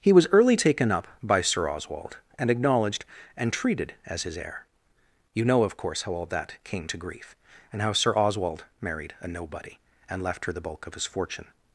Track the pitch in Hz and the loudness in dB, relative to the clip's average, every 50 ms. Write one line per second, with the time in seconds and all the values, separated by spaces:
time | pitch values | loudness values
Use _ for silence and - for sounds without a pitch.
0 | - 202 196 180 165 - - 202 240 254 240 - - 156 147 - 135 110 98 85 | 6 10 8 8 8 8 6 6 8 8 6 6 4 2 2 4 2 2 2 0
1 | - - - _ - 104 104 92 85 - - - 85 73 76 76 - - 80 76 | -2 -8 -18 _ 2 2 2 4 4 0 0 0 0 -2 -2 -4 -8 -8 -10 -10
2 | - - - - _ _ _ - 143 120 120 120 127 143 131 120 107 104 101 - | -10 -12 -16 -16 _ _ _ -4 0 0 0 2 2 2 2 2 2 0 -4 -6
3 | - _ - - - - _ - - 117 - - - 254 208 - 80 - - _ | -10 _ -20 -20 -20 -20 _ -4 -4 -2 -2 0 0 0 0 0 -4 -8 -10 _
4 | _ - 85 85 - 90 80 85 - - - - - _ _ _ _ _ _ _ | _ -8 -8 -6 -6 -8 -8 -8 -10 -10 -12 -14 -16 _ _ _ _ _ _ _
5 | _ _ _ _ _ _ _ 110 113 123 131 123 107 95 - - - 90 80 - | _ _ _ _ _ _ _ 0 2 4 4 4 2 2 -2 -6 -8 -6 -6 -6
6 | - 104 90 87 87 - 92 82 78 - - - _ - - 92 80 - - 85 | -6 -4 -6 -6 -6 -4 -4 -6 -6 -6 -16 -20 _ -8 -8 -8 -6 -8 -10 -8
7 | 85 90 - - - - - _ _ _ - - _ _ - 104 104 110 101 - | -10 -12 -12 -12 -20 -20 -20 _ _ _ -20 -20 _ _ -6 -4 -2 -2 0 2
8 | - 120 104 107 104 104 98 104 92 85 78 78 - _ _ _ - 87 80 78 | 2 2 4 4 4 2 2 0 -4 -4 -4 -6 -14 _ _ _ -8 -6 -6 -6
9 | 76 - - - - 87 85 87 85 78 76 - - 78 - _ _ _ _ _ | -8 -12 -14 -12 -10 -10 -8 -8 -10 -10 -12 -12 -14 -14 -20 _ _ _ _ _
10 | _ - 90 92 92 90 87 - - - 82 85 80 82 78 - - - - - | _ -8 -6 -4 -4 -4 -4 -4 -6 -6 -6 -6 -8 -8 -10 -10 -12 -14 -10 -10
11 | - - - 95 90 - - - 80 - _ _ _ _ | -10 -6 -4 -6 -6 -6 -8 -14 -14 -20 _ _ _ _